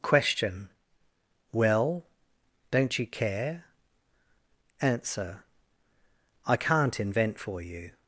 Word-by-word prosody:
QUESTION: 95 +1 +3 0.8
Well? 115 +10 +3 0.7
Don't 130 0 +3
you 120 - -2
care? 120 +10 -3 1.2
ANSWER: 125 -4 -1 1.0
I - - +5
can't 145 -8 +3
invent 105 +1 0
for 95 -4 -8
you. 85 0 -12
115 Hz, 80 wpm, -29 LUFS, 100-135 Hz, 1.2 s, I